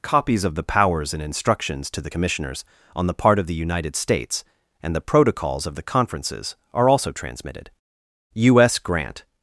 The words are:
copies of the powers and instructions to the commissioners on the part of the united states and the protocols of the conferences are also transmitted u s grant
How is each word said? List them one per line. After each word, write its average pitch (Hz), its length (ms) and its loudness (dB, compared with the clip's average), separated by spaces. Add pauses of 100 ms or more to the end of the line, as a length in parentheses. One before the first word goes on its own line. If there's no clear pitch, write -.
copies 123 420 2
of 85 120 -2
the 82 80 -4
powers 85 500 2
and 78 80 -2
instructions 76 680 -2
to - 100 -6
the 73 100 -10
commissioners 82 560 -4 (300)
on 90 120 0
the 87 80 0
part 104 240 0
of 87 80 -4
the 85 80 -6
united 82 420 -4
states - 480 -4 (360)
and 82 140 -4
the 78 60 0
protocols 80 640 0
of 73 80 -8
the 76 80 -10
conferences - 720 -4 (180)
are 123 160 4
also 135 220 2
transmitted - 600 -12 (640)
u 120 280 8
s 120 180 6
grant 76 460 -4 (180)